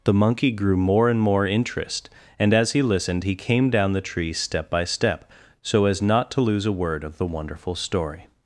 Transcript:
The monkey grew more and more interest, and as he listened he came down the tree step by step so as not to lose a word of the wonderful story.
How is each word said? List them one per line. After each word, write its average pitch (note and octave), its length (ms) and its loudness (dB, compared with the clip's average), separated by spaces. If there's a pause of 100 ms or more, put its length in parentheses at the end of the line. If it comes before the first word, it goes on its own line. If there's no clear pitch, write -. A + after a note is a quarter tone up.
The G#2+ 100 4
monkey A2+ 380 4
grew G2 260 0
more G2 320 4
and A#2 120 0
more G2+ 240 2
interest, - 640 -4 (300)
and G#2 140 4
as A2+ 180 2
he C#3+ 100 0
listened F#2 420 0
he F#2+ 120 -2
came B2 340 0
down G2+ 220 2
the F#2+ 100 -2
tree E2+ 320 -6
step - 360 -6
by E2+ 140 0
step - 460 -4 (320)
so G#2 240 2
as G2 160 2
not G#2+ 300 0
to C#3 100 0
lose G#2 240 0
a A2 60 0
word E2+ 320 -4
of D#2 140 -12
the F#2 80 -2
wonderful D#2 500 -8
story. E2 520 -6 (180)